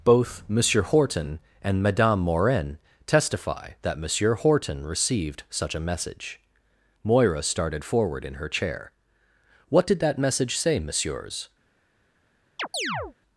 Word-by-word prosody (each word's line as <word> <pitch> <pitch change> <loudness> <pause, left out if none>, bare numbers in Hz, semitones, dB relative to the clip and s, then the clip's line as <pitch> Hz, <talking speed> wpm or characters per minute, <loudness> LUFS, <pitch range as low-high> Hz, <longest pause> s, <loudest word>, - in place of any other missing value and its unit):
"Both 120 -6 +4
Monsieur 115 +2 +4
Horton 90 - +1 0.2
and 95 0 -1
Madame 105 +1 +4
Morin 85 - +1 0.3
testify - - 0
that - - -3
Monsieur 105 +8 +1
Horton 125 - +1
received 85 - -1
such - - -3
a 80 0 -6
message." 90 +1 -6 0.6
Moira 110 - +4
started 80 -3 -2
forward 105 +4 -1
in - - -10
her - - -8
chair. - - -4 0.8
"What 175 +5 +5
did 200 -3 +2
that 150 -5 0
message 130 -2 +1
say, 165 -2 +2
Messieurs?" 75 -2 -4
105 Hz, 115 wpm, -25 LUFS, 80-130 Hz, 0.8 s, What